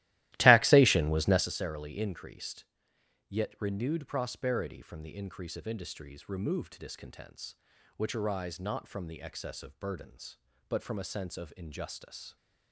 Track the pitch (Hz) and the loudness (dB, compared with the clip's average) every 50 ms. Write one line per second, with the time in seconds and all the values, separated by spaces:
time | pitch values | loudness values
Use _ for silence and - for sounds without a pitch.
0 | _ _ _ _ _ _ - - - 135 120 110 - - - 143 135 - - 87 | _ _ _ _ _ _ -6 8 10 10 10 10 10 10 10 10 10 10 6 4
1 | 76 76 78 80 80 - 95 90 - 90 - - 95 82 78 73 76 76 73 95 | 4 4 2 2 4 4 4 4 4 0 -4 -4 -4 -4 -4 -6 -8 -8 -6 -4
2 | 110 104 87 - - 62 - - - - - - - _ _ _ _ _ _ _ | -4 -4 -6 -8 -12 -16 -14 -14 -14 -14 -14 -14 -18 _ _ _ _ _ _ _
3 | _ _ _ _ _ _ 98 107 107 - - _ 107 101 98 98 117 139 160 160 | _ _ _ _ _ _ -2 -2 -2 -2 -4 _ -4 -2 -2 -2 -2 -2 -2 -2
4 | 139 - - 135 123 123 - - - 127 123 110 87 73 65 65 - - 87 80 | -4 -4 -2 -2 -2 -4 -6 -4 -2 0 0 0 -2 -4 -6 -12 -14 -12 -12 -10
5 | 76 78 - 98 101 95 - - 90 80 - 82 78 110 117 92 - - - - | -10 -8 -8 -8 -8 -8 -8 -8 -10 -8 -8 -8 -6 -6 -6 -6 -8 -10 -10 -12
6 | 73 69 69 71 - - 98 92 101 139 185 180 - - - - - 67 - - | -12 -14 -14 -14 -8 -6 -6 -4 -2 -2 -2 -4 -4 -8 -12 -14 -12 -12 -12 -12
7 | - 73 - - - - 80 - - - - _ _ _ _ _ _ _ _ - | -14 -14 -14 -16 -16 -16 -16 -16 -16 -16 -16 _ _ _ _ _ _ _ _ -6
8 | 107 110 - 117 104 107 101 95 92 90 85 - 92 101 117 - - - - 101 | -4 -4 -2 -2 0 0 0 -2 -4 -6 -6 -6 -4 -4 -4 -4 -8 -8 -8 -8
9 | 90 80 80 69 76 82 - - - 76 - - - 67 - _ - 98 95 76 | -6 -6 -8 -8 -10 -10 -10 -10 -10 -10 -10 -10 -14 -14 -12 _ -6 -6 -6 -6
10 | 69 60 - - - - - _ _ _ _ _ _ _ 180 - - - 113 101 | -10 -16 -16 -18 -18 -18 -18 _ _ _ _ _ _ _ -4 -4 -2 -4 -6 -6
11 | 95 - - 104 95 90 - - 87 80 - - 85 78 73 90 82 - - - | -4 -6 -6 -6 -6 -6 -6 -8 -10 -10 -10 -12 -12 -10 -8 -8 -8 -8 -10 -14
12 | - - - - - - - _ _ _ _ _ _ _ | -14 -16 -16 -16 -16 -18 -20 _ _ _ _ _ _ _